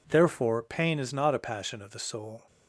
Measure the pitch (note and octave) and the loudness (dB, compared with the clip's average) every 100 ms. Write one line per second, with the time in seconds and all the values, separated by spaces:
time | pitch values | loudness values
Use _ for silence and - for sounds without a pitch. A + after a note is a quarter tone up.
0 | - D#3 E3+ - A#2 A2+ - - E3 D3+ | 4 6 6 4 0 0 -4 -2 0 0
1 | B2+ C#3 D3 C3 - G#2+ F#2+ A2+ G2+ A#2 | -4 0 2 2 -2 -6 -6 -8 -12 -10
2 | - A2 G#2+ A2+ - _ | -8 -8 -10 -14 -20 _